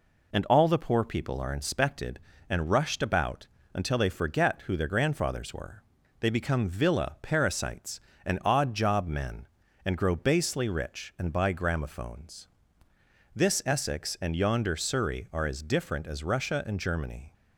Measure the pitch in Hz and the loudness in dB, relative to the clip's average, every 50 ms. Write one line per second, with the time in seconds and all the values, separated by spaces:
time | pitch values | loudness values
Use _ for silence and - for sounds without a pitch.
0 | _ _ _ _ _ _ - 104 95 - 123 147 165 165 170 156 - - 120 117 | _ _ _ _ _ _ 0 0 4 6 6 6 8 6 4 0 2 2 2 2
1 | 110 - - 80 - - 65 65 65 65 71 71 - - - - 139 143 - - | 2 2 -2 -4 -2 -2 -4 -4 -2 -2 -2 -4 -4 -4 0 0 0 0 0 -6
2 | 62 62 62 - - - - - - - 92 87 78 80 98 127 151 - - - | -6 -6 -8 -10 -16 -20 -20 -20 -6 -2 -2 0 2 4 4 2 2 0 -2 -4
3 | 143 107 98 87 71 62 - - - _ _ _ _ _ - - 95 - 127 120 | -2 0 2 0 0 0 -6 -10 -16 _ _ _ _ _ -6 -6 -2 0 2 2
4 | 110 92 - - 85 78 - 151 170 156 - - - - 98 78 78 71 95 110 | 2 2 2 0 -2 -2 2 2 2 2 0 -2 -4 -4 -2 -2 0 0 0 0
5 | 139 156 143 - 80 67 64 - - - - - - - - - _ _ _ _ | 0 0 0 0 -2 -2 -2 -4 -10 -10 -10 -12 -12 -12 -14 -18 _ _ _ _
6 | _ _ _ _ - 113 110 117 - - 139 123 113 90 87 98 143 180 170 104 | _ _ _ _ 0 2 2 2 0 0 0 2 2 0 0 2 2 2 2 2
7 | 69 - - - - - 156 156 139 92 - - - 64 58 - _ - - - | -2 -4 -6 -14 -4 -2 0 2 2 2 0 -2 -4 -6 -8 -10 _ -14 -14 -14
8 | - _ _ _ - - 90 - - 101 120 139 147 131 110 104 110 104 104 104 | -16 _ _ _ -4 -2 -2 0 2 4 4 4 2 0 0 0 2 2 2 2
9 | 92 87 76 71 69 60 57 57 60 _ _ _ _ _ _ _ - 95 92 90 | 0 0 -4 -4 -4 -4 -8 -12 -14 _ _ _ _ _ _ _ -2 -2 0 2
10 | 101 92 87 80 - 131 151 175 165 - - 135 127 110 90 80 62 - - - | 2 2 2 2 2 2 2 2 2 0 -2 -2 -2 0 0 -2 -4 -4 -8 -14
11 | - - _ - 90 85 78 90 92 98 90 80 87 85 82 80 73 71 - - | -14 -14 _ -4 -4 -2 0 2 2 2 0 0 0 0 0 0 -2 -6 -6 -10
12 | 62 58 58 65 76 - - - - _ _ _ _ _ _ _ - _ _ _ | -10 -10 -10 -14 -16 -16 -18 -18 -20 _ _ _ _ _ _ _ -20 _ _ _
13 | _ _ _ _ _ _ - 110 160 196 196 - - - 151 143 - - 71 78 | _ _ _ _ _ _ 0 2 2 2 2 0 0 0 0 0 0 -4 -4 -4
14 | - - - - - 85 82 85 98 104 113 120 113 95 82 - - - - 131 | -4 -8 -6 -4 -2 -2 2 2 2 2 2 2 0 0 -2 -2 -2 -2 0 0
15 | 113 76 64 64 - - - 80 78 76 69 71 76 76 - 90 - - - 73 | 0 0 -2 -4 -8 -6 -2 -2 0 0 -2 -4 -2 0 0 0 0 -2 -4 -4
16 | 78 80 76 69 78 82 113 131 - - 160 143 - 107 104 92 - 92 85 82 | -4 -6 -8 -6 -2 -2 -2 -2 0 -2 -4 -4 -2 -4 -4 -2 0 0 0 0
17 | 73 62 58 64 69 - _ _ _ _ _ | -2 -6 -8 -12 -14 -16 _ _ _ _ _